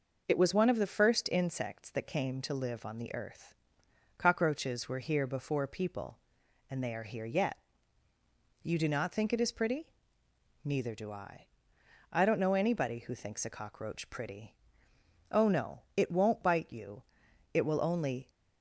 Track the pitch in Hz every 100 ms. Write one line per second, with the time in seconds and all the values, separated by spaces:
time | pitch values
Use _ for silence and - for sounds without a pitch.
0 | _ _ - - 180 196 226 226 196 -
1 | 214 233 - 180 175 - 107 - - -
2 | - 156 131 131 - 135 127 117 107 113
3 | 120 - 95 - - _ _ _ _ _
4 | _ - 175 175 165 147 135 120 - 131
5 | - 147 131 131 - 147 139 - 180 -
6 | 71 - _ _ _ _ _ 135 123 113
7 | 107 117 113 147 185 - _ _ _ _
8 | _ _ _ _ _ _ - 170 156 147
9 | 170 - 214 226 233 - 226 269 - _
10 | _ _ _ _ _ _ 147 139 117 107
11 | 107 101 98 - - _ _ _ _ -
12 | _ 160 196 226 190 190 214 233 123 120
13 | - 117 107 107 113 - 104 - 110 -
14 | - - 110 101 110 _ _ _ _ _
15 | _ _ _ 208 220 170 107 - _ -
16 | - 175 208 233 185 170 160 117 98 104
17 | _ _ _ _ _ 170 131 151 165 175
18 | 143 127 - _ _ _